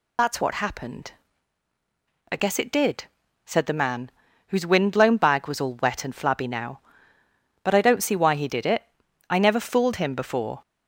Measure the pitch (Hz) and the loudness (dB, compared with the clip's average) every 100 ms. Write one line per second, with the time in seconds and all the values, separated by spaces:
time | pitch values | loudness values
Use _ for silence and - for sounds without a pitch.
0 | _ - 233 - 175 - 202 - 117 - | _ -2 -2 0 -4 -2 -6 -6 -12 -12
1 | - _ _ _ _ _ _ _ _ _ | -16 _ _ _ _ _ _ _ _ _
2 | _ _ _ 196 202 - - 285 269 - | _ _ _ -4 -2 -2 -2 0 0 -2
3 | - _ _ _ - 165 156 156 135 120 | -14 _ _ _ -2 -2 0 -2 -2 -4
4 | 127 _ _ _ _ 190 170 185 196 208 | -10 _ _ _ _ -4 2 2 4 6
5 | 220 226 151 139 - 147 135 120 127 - | 6 6 4 2 -2 -4 -4 0 -2 0
6 | 139 - 147 131 127 123 117 139 _ _ | -10 -4 -2 -2 -4 -6 -8 -12 _ _
7 | _ _ _ _ _ _ 190 202 226 226 | _ _ _ _ _ _ 2 4 4 2
8 | - 190 160 147 143 123 151 226 _ _ | 0 2 2 2 -2 -2 0 -2 _ _
9 | _ _ _ 180 208 220 - 247 247 233 | _ _ _ 2 4 2 0 0 0 -2
10 | 147 131 135 131 110 127 _ _ | -4 -4 -4 -4 -4 -8 _ _